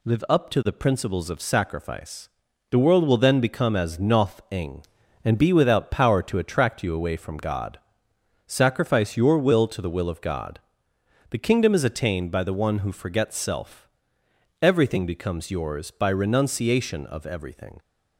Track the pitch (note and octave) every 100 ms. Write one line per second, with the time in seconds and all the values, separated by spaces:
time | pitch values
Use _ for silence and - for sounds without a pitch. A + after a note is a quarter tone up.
0 | A#2 A#2 - E3+ - C#3+ G#2+ - C#3 C3
1 | A2+ F#2 E2 E2 - A#2 G2 D2 - A#1
2 | - - - _ _ _ _ B2 C#3+ F#3
3 | D#3 A#2+ C3 C3+ A#2 - A#2+ G2+ E2+ D#2+
4 | G2+ A#2 G2+ - _ F#2+ D2 C#2 _ _
5 | _ _ A2 A2+ E3 F3 B2 G#2+ - -
6 | B2 G2 - F#2+ E2+ - A#2 - F2+ E2
7 | E2+ E2 - D2+ D#2+ C2 G#1+ - _ _
8 | _ _ _ _ _ - C3 - E3+ B2+
9 | G#2 - B2+ D#3+ B2+ A2+ A2+ - F2+ F2+
10 | F2 E2 E2+ C#2 G1+ - _ _ _ _
11 | _ _ _ A#2 - A#3 A3 G3 B2+ -
12 | A#2+ F#2 F2 F#2+ F#2 F#2+ G#2+ G#2 G2 F#2
13 | F#2+ G2 A2 - - D2 - - _ _
14 | _ _ _ _ _ _ E3 F3 C3 G#2
15 | F2 E2+ G#2 E2+ - F#2 D#2 D2+ - _
16 | G2+ F#2+ G2+ B2+ C#3 - A#2 B2+ - E2
17 | B1+ D#2 D#2 E2+ D2 - - - _ _
18 | _